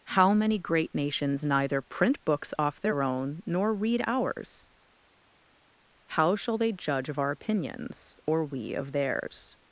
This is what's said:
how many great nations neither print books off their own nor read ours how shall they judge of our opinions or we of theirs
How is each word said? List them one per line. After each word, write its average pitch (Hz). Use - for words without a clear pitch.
how 190
many 214
great 165
nations 143
neither 139
print -
books -
off 147
their 147
own 135
nor 190
read 226
ours -
how 170
shall 220
they 226
judge 139
of 143
our 143
opinions -
or 160
we 143
of 139
theirs -